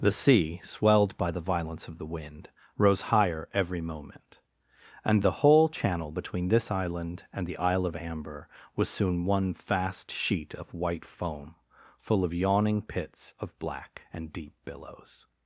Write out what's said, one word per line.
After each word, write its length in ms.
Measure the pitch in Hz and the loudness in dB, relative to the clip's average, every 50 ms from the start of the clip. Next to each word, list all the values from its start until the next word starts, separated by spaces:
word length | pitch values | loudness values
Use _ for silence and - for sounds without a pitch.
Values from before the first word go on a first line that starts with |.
The 100 | - 101 | 2 2
sea, 480 | - - - 143 131 101 80 80 85 87 - | 2 4 6 6 6 6 4 0 -4 -10 -10
swelled 520 | - - - 107 107 107 104 104 98 - | -12 -6 2 4 6 6 6 4 2 0
by 140 | - 92 87 | -2 -2 -2
the 100 | 82 87 | -2 -4
violence 480 | 82 95 87 85 82 80 82 82 - | -4 -2 -2 -2 -2 -4 -8 -8 -10
of 120 | - 78 82 | -14 -10 -10
the 80 | 80 | -8
wind, 420 | 78 82 80 76 78 78 78 - - _ _ _ _ _ | -6 -6 -8 -8 -10 -14 -16 -18 -18 _ _ _ _ _
rose 260 | - 104 101 98 95 - - 117 | 4 6 6 6 4 2 2 4
higher 340 | 107 104 92 82 80 78 _ - | 4 4 4 0 -4 -8 _ -2
every 280 | 101 92 85 92 87 | -2 0 0 -2 -4
moment; 580 | 82 82 80 76 73 78 - - _ _ - _ _ _ _ _ _ _ _ _ - - - - _ | -4 -4 -6 -8 -10 -12 -16 -20 _ _ -20 _ _ _ _ _ _ _ _ _ -20 -20 -20 -2 _
and 160 | - 107 107 | 4 4 6
the 220 | 92 - - - - | 4 4 2 6 6
whole 260 | 147 151 156 160 156 | 8 8 8 6 4
channel 420 | - - - 101 90 82 82 76 | 0 -2 0 0 0 0 -4 -4
between 360 | 78 90 82 - - 90 90 | -6 -6 -6 -4 -4 -2 2
this 240 | 92 110 117 - - | 2 2 2 2 0
island 540 | 101 95 92 87 85 87 82 85 87 90 - _ | -2 -2 -2 -2 -4 -4 -6 -6 -8 -10 -14 _
and 140 | - 104 90 | -6 -6 -6
the 120 | 87 85 | -6 -4
isle 280 | - 87 90 90 92 90 | -2 0 2 2 2 0
of 100 | 87 80 | 0 -4
Amber 540 | 78 82 85 82 78 73 78 76 73 - _ - - - - _ | -4 -8 -6 -6 -6 -8 -8 -10 -12 -14 _ -20 -20 -20 -8 _
was 140 | - 104 - | -2 0 0
soon 360 | - - 104 92 90 87 87 | 2 0 2 2 2 0 2
one 280 | 95 98 98 95 92 85 | 2 2 2 2 0 -2
vast 560 | - - - 107 92 92 95 95 - - - | -6 -2 -2 0 0 0 -2 -6 -8 -12 -12
sheet 460 | - - - - 104 82 76 - - | -8 -6 -2 -2 -2 -2 -4 -8 -10
of 180 | 78 80 - - | -12 -10 -12 -6
white 320 | 85 87 85 87 82 - | -4 -4 -4 -4 -6 -10
foam, 480 | - - - 90 85 78 73 71 76 82 _ _ _ _ _ - - _ _ | -16 -10 -6 -6 -6 -6 -8 -12 -14 -18 _ _ _ _ _ -20 -20 _ _
full 240 | _ - 113 98 92 | _ 0 2 2 2
of 100 | 82 85 | 0 0
yawning 480 | 87 92 98 98 101 107 107 107 104 | 0 2 2 4 4 2 2 0 -2
pits 540 | 104 - - 92 80 - _ - - - - _ | -4 -4 -6 -6 -6 -6 _ -14 -14 -14 -10 _
of 180 | - 85 _ _ | -10 -10 _ _
black 420 | 80 80 69 69 - - _ - - _ | -8 -8 -8 -8 -12 -16 _ -20 -18 _
and 220 | - 87 82 80 78 | -10 -10 -10 -8 -8
deep 220 | 82 78 76 _ _ _ | -10 -10 -12 _ _ _
billows. 600 | - 78 69 76 - - - - - - - - _ _ _ _ | -12 -12 -12 -12 -14 -16 -16 -18 -18 -18 -18 -20 _ _ _ _